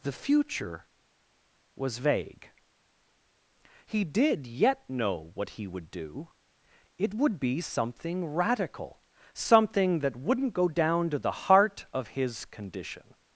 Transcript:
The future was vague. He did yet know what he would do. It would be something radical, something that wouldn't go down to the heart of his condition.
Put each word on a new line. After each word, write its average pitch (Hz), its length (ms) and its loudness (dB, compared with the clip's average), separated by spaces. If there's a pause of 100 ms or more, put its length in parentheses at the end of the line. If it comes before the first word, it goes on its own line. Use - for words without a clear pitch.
The 139 80 -2
future 190 760 -2 (880)
was 123 240 -4
vague. 123 500 -2 (1400)
He 214 180 -2
did 170 440 0
yet 135 420 0
know 98 460 -2
what 101 160 -4
he 104 160 -6
would 87 240 -8
do. 87 380 -8 (680)
It 190 160 -2
would 220 260 0
be 131 220 0
something 165 640 -4
radical, 175 760 -4 (320)
something 196 680 4
that 139 160 0
wouldn't 226 380 -2
go 180 140 2
down 165 440 2
to 147 80 -2
the 104 120 -2
heart - 600 4
of 127 160 -4
his 127 360 -4
condition. - 680 -12 (220)